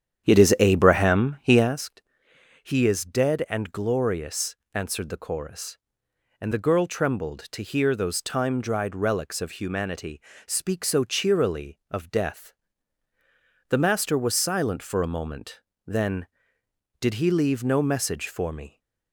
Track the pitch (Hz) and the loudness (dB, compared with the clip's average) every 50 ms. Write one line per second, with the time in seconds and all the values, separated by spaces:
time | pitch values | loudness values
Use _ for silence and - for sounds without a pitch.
0 | _ _ _ _ _ - 110 98 101 85 - - 104 98 95 85 95 92 87 92 | _ _ _ _ _ 6 10 10 10 8 8 6 6 6 6 8 8 6 6 6
1 | 98 95 90 98 117 139 143 - _ - 123 117 117 120 139 147 - - _ - | 4 4 4 4 2 0 -4 -4 _ 4 6 6 6 2 -2 -6 -10 -14 _ -20
2 | _ _ _ _ _ _ _ _ _ _ _ _ _ - 143 131 123 110 101 - | _ _ _ _ _ _ _ _ _ _ _ _ _ -4 0 2 2 2 2 0
3 | - 90 - 123 127 143 156 151 - - 107 110 107 92 - 104 101 113 123 131 | -4 -4 0 0 0 2 0 -2 -4 -4 -4 -6 -4 -6 -6 -6 -2 0 0 0
4 | 127 113 95 82 73 76 - - - - - _ _ _ _ 104 95 87 - - | 0 0 -2 -4 -6 -8 -8 -8 -8 -8 -10 _ _ _ _ -6 -6 -4 -6 -8
5 | 92 76 82 - - - 85 78 73 76 - - - - - _ _ _ _ _ | -6 -8 -8 -12 -8 -8 -6 -6 -6 -10 -14 -14 -14 -14 -16 _ _ _ _ _
6 | _ _ _ _ _ _ _ _ 104 107 113 110 - 147 165 175 180 170 - - | _ _ _ _ _ _ _ _ -6 -4 -4 -2 0 2 2 2 0 -2 -2 -2
7 | 151 139 131 98 85 76 73 - - - - - 104 - - 143 139 139 135 104 | -2 -2 -2 -2 -4 -8 -8 -10 -14 -14 -12 -12 -10 -6 -2 0 0 0 0 0
8 | 98 87 87 - _ - - 131 127 131 131 123 113 117 110 107 104 101 92 92 | -2 -2 -2 -6 _ -4 -4 -2 -2 0 -2 -2 -2 -4 -4 -2 -4 -4 -4 -2
9 | 98 110 110 92 78 _ - - 90 80 - - 101 92 92 98 101 95 90 - | 0 0 0 -2 -4 _ -8 -8 -8 -8 -8 -8 -6 -4 -4 -4 -4 -6 -6 -8
10 | - 80 76 - _ - - - - - - - - 185 190 180 - - - 147 | -10 -12 -12 -14 _ -20 -20 -20 -10 -6 -6 -4 -4 -4 -6 -4 -4 0 0 0
11 | 127 - - - - 196 202 175 139 98 82 76 71 71 73 _ _ _ - 98 | 0 0 -4 -2 0 0 2 2 2 0 0 -4 -8 -12 -16 _ _ _ -8 -8
12 | 78 85 - 107 98 78 - - - - _ _ _ _ _ _ _ _ _ _ | -8 -2 -2 -2 -2 -2 -6 -10 -20 -20 _ _ _ _ _ _ _ _ _ _
13 | _ _ _ _ _ _ _ _ _ _ _ _ _ _ - 127 156 185 214 202 | _ _ _ _ _ _ _ _ _ _ _ _ _ _ 0 2 2 2 0 0
14 | - - 156 135 120 120 - - - 170 185 196 156 113 90 - - - - 95 | -2 -2 -2 0 0 0 0 0 -2 -2 -2 -2 -2 -2 -2 -4 -6 -4 -2 -2
15 | 87 85 85 82 80 78 76 64 - - - - _ _ _ _ _ - 98 110 | -2 -2 -2 -4 -6 -6 -8 -10 -14 -18 -20 -20 _ _ _ _ _ -4 -2 -2
16 | 107 101 95 92 87 _ _ _ _ _ _ _ _ _ _ _ _ _ _ _ | 0 0 -2 -4 -8 _ _ _ _ _ _ _ _ _ _ _ _ _ _ _
17 | - 120 107 107 160 175 175 165 151 139 139 120 120 127 135 143 147 139 139 127 | -2 -2 -2 0 0 0 2 2 2 0 0 -2 0 0 0 2 2 0 0 -2
18 | - - 85 73 - - - - 90 82 78 73 71 69 _ _ _ _ _ _ | -2 -4 -6 -6 -8 -10 -6 -4 -4 -4 -4 -10 -12 -16 _ _ _ _ _ _
19 | _ _ | _ _